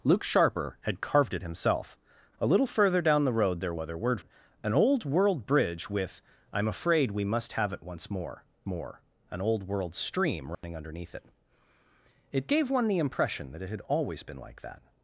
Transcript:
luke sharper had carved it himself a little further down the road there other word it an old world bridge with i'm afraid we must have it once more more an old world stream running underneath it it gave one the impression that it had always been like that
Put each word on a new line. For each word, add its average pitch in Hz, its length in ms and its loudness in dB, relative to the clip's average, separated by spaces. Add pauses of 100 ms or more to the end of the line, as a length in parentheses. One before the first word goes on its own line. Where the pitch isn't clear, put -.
luke 165 200 4
sharper 92 580 2
had 104 200 -4
carved - 340 2
it 78 80 -4
himself 85 520 0 (440)
a 104 80 2
little 202 180 4
further 185 380 2
down 151 220 4
the 127 80 2
road 98 260 2
there 87 200 -2
other 80 180 -4
word 113 220 0
it - 80 -12 (380)
an 107 100 0
old 226 300 4
world 160 420 2
bridge 98 420 0
with 98 320 -2 (320)
i'm 107 140 0
afraid 135 460 2
we 101 120 -2
must 110 280 -2
have 104 200 -2
it 85 120 -10
once 87 260 -10
more 87 340 -6 (220)
more 85 360 -6 (280)
an 90 100 -8
old 104 240 0
world 95 300 -2
stream 87 580 -2
running 85 240 -8
underneath 80 400 -10
it - 80 -10 (1120)
it 135 140 -2
gave 285 220 2
one 247 180 2
the 196 100 2
impression 131 540 -2
that 80 100 -8
it 92 80 -6
had 104 120 -6
always 127 420 -2
been 71 140 -12
like 55 220 -16
that - 220 -12 (220)